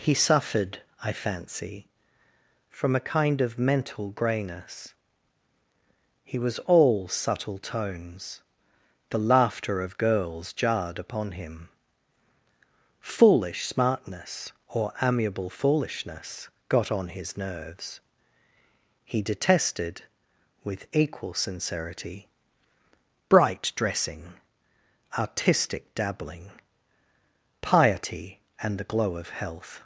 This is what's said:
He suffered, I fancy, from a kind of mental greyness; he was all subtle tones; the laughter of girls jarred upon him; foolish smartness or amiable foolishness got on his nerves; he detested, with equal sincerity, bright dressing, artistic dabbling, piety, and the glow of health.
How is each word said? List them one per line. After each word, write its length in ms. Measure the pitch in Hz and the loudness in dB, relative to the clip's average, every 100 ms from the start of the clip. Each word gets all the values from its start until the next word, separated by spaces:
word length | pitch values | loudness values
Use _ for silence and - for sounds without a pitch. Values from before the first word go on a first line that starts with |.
He 140 | - | 2
suffered, 640 | 139 - 151 - 110 95 - _ _ | 2 4 4 4 -2 -2 -8 _ _
I 80 | 113 | -8
fancy, 720 | - 107 90 87 - 92 101 - _ _ _ _ _ _ _ _ | -4 -4 -4 -8 -10 -10 -12 -18 _ _ _ _ _ _ _ _
from 240 | - 139 | -2 0
a 120 | 131 - | 0 2
kind 320 | 160 147 139 | 2 2 2
of 200 | 123 117 | 0 2
mental 500 | 127 139 131 - 101 | 2 2 0 -8 -8
greyness; 880 | 101 117 110 98 85 - - - _ _ _ _ _ _ _ _ _ _ _ _ _ | -2 0 0 -4 -10 -14 -18 -18 _ _ _ _ _ _ _ _ _ _ _ _ _
he 140 | - 127 | -8 -2
was 180 | 123 117 | -2 -4
all 500 | - 175 143 104 92 | 6 8 8 4 -2
subtle 520 | - - 101 - 95 | -4 -2 -2 -4 -8
tones; 840 | - 113 101 90 85 90 - - _ _ _ _ _ _ _ | -6 -4 -4 -6 -12 -14 -14 -16 _ _ _ _ _ _ _
the 80 | 113 | -2
laughter 600 | 110 131 120 - - 98 | 4 6 4 0 -4 -2
of 200 | 92 - | -4 -2
girls 540 | 113 110 87 82 90 | 2 2 0 -8 -10
jarred 440 | - 117 110 87 85 | -2 0 0 -2 -8
upon 360 | 90 107 104 | -8 -6 -6
him; 360 | 90 82 82 85 _ _ _ _ _ _ _ _ _ _ _ _ _ | -8 -10 -12 -18 _ _ _ _ _ _ _ _ _ _ _ _ _
foolish 680 | - - 226 147 90 - - | -16 8 8 8 2 -6 -4
smartness 840 | - 123 131 - 90 - - - _ _ | 2 2 0 -8 -14 -12 -14 -14 _ _
or 240 | 117 107 - | -4 -4 0
amiable 480 | 127 123 107 98 90 | 0 2 0 -2 -6
foolishness 960 | - 139 156 107 - 85 80 - - - _ _ | 0 2 2 0 -6 -10 -12 -12 -14 -16 _ _
got 240 | 127 107 | 2 2
on 180 | 104 90 | -2 -4
his 280 | 95 85 - | -8 -10 -6
nerves; 600 | 98 87 80 87 - - _ _ _ _ _ _ _ _ _ _ | -6 -6 -10 -12 -14 -16 _ _ _ _ _ _ _ _ _ _
he 160 | _ 113 | _ -4
detested, 800 | 104 104 - 185 - - 87 - - _ _ _ _ _ | -2 -2 4 4 2 -4 -6 -6 -20 _ _ _ _ _
with 240 | 104 98 - | -8 -8 -2
equal 420 | 156 151 - 95 | 0 0 -2 -8
sincerity, 920 | 87 - 90 - 85 82 85 87 95 - _ _ _ _ _ _ _ _ _ _ | -4 -4 -6 -6 -4 -6 -8 -10 -12 -16 _ _ _ _ _ _ _ _ _ _
bright 420 | 185 131 95 - | 8 8 0 -6
dressing, 580 | - 107 - - 78 85 - _ _ _ _ _ _ _ - | -2 -2 -2 -6 -8 -16 -20 _ _ _ _ _ _ _ -4
artistic 720 | 110 - - 160 - - _ | -4 2 2 2 0 -6 _
dabbling, 560 | - 101 98 76 87 92 - _ _ _ _ _ _ _ _ _ _ | -4 -4 -6 -10 -12 -16 -20 _ _ _ _ _ _ _ _ _ _
piety, 800 | - 175 131 92 - 85 95 - _ - | 4 6 6 4 -6 -8 -12 -18 _ -6
and 160 | 110 98 | -4 -4
the 100 | - | -2
glow 260 | 110 104 | 0 0
of 140 | 85 85 | -2 -10
health. 500 | - 90 85 - - | -8 -8 -8 -16 -18